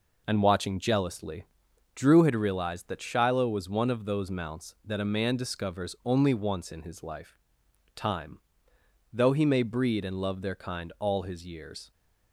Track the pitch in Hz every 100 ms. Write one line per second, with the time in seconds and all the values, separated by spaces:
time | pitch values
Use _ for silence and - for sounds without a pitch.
0 | _ _ - 107 101 101 101 95 - 107
1 | 87 - 85 85 - _ _ _ _ -
2 | 135 165 160 117 104 92 85 87 - 92
3 | - 123 120 127 123 104 90 104 123 117
4 | 104 101 90 92 80 78 - _ 113 104
5 | 104 107 117 127 127 - 98 90 90 -
6 | 120 131 139 117 104 95 - 80 80 80
7 | 82 76 73 _ _ _ _ _ _ -
8 | 110 90 78 - _ _ _ _ _ _
9 | _ 110 127 139 151 131 117 123 127 107
10 | 92 95 95 95 95 92 - 87 85 -
11 | 104 98 92 87 87 82 73 - - _
12 | _ _ _